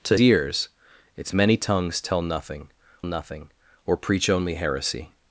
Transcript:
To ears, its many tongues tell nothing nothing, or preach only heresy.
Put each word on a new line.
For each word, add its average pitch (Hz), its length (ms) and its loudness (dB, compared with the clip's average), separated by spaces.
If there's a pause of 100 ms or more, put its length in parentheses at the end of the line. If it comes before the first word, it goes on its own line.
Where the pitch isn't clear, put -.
To 104 160 2
ears, 98 500 4 (460)
its - 180 -10
many 101 240 4
tongues 90 440 -2
tell 90 200 -2
nothing 78 480 -6 (340)
nothing, 80 460 -8 (360)
or 87 100 2
preach 95 340 0
only 90 260 0
heresy. 71 560 -4 (180)